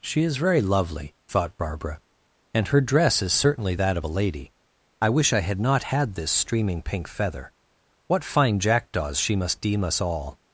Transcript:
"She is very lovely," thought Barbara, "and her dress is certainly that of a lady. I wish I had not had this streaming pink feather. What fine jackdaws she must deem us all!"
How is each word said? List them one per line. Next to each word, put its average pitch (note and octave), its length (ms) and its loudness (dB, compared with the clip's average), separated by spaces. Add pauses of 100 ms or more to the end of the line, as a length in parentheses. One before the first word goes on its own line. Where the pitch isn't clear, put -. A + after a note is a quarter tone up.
"She - 220 0
is D#3 140 0
very E3 240 2
lovely," F2 520 0 (140)
thought F2 300 -2
Barbara, D#2+ 440 -6 (520)
"and A2 140 2
her C#3+ 140 4
dress C3+ 400 2
is F#2 120 -2
certainly G#2+ 420 0
that F#2+ 240 0
of E2 80 -4
a E2 40 -6
lady. D#2+ 460 -2 (480)
I A2 80 2
wish C#3+ 240 2
I A2 80 2
had F#2+ 180 -2
not B2+ 240 2
had C3+ 320 -2
this D#2+ 160 -4
streaming G2+ 520 0
pink F2 240 -4
feather. D2 460 -6 (540)
What F3 160 0
fine A#2+ 360 2
jackdaws F#2 600 0
she - 160 0
must F#2 260 -2
deem G#2 220 0
us F2 180 -2
all!" D#2+ 380 -4 (160)